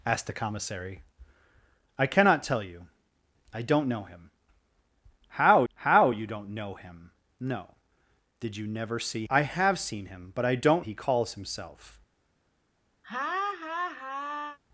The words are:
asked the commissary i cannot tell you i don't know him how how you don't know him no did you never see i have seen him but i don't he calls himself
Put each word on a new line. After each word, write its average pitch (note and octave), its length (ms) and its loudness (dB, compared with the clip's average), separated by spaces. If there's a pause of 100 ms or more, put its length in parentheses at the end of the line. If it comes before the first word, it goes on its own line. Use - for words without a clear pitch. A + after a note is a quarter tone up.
asked A#2 220 -2
the - 60 -8
commissary G2 680 -8 (920)
i C3+ 100 2
cannot F#3+ 360 6
tell A#2 200 -2
you F2 240 -14 (640)
i A2+ 80 -8
don't D3 260 2
know A2+ 160 -2
him F2 280 -20 (960)
how E3 360 6 (100)
how E3 360 6
you A2 180 -2
don't G#2 260 -8
know G#2 220 -6
him E2+ 360 -20 (280)
no B2 360 -6 (640)
did A2 160 -6
you G#2+ 120 -6
never A2+ 320 -4
see A2 280 -6
i C#3 140 6
have F3+ 360 2
seen G2+ 280 -8
him F#2 280 -14
but B2 120 0
i B2+ 100 2
don't D#3 300 4
he G#2+ 120 -8
calls A#2+ 400 0
himself F#2 600 -14 (2750)